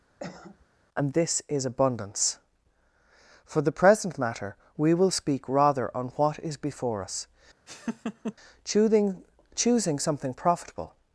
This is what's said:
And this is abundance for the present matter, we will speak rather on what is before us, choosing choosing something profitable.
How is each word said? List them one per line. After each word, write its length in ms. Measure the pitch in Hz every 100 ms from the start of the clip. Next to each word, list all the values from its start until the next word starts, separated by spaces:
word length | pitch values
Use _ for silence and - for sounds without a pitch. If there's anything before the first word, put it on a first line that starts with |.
| _ _ - - 202 - _ _ _
And 180 | - 143
this 280 | 156 170 - -
is 180 | 147
abundance 760 | 127 120 135 117 101 - - - _ _ _ _ _ _ _ _ _ _
for 160 | _ 156
the 100 | 151
present 460 | - 185 214 196 143
matter, 380 | 120 117 98 - _ -
we 160 | 156
will 160 | 170 190
speak 400 | - - 135 -
rather 420 | 135 147 135 113
on 140 | 127 127 -
what 200 | 147 151
is 180 | 165 143
before 440 | 147 - 127 107
us, 280 | 92 - - _ _ _ - - - - 220 - 220 - - _
choosing 600 | - 208 220 214 202 175 - _ _
choosing 440 | - 240 240 185 143
something 340 | - 147 135
profitable. 640 | 127 175 175 - - - _ _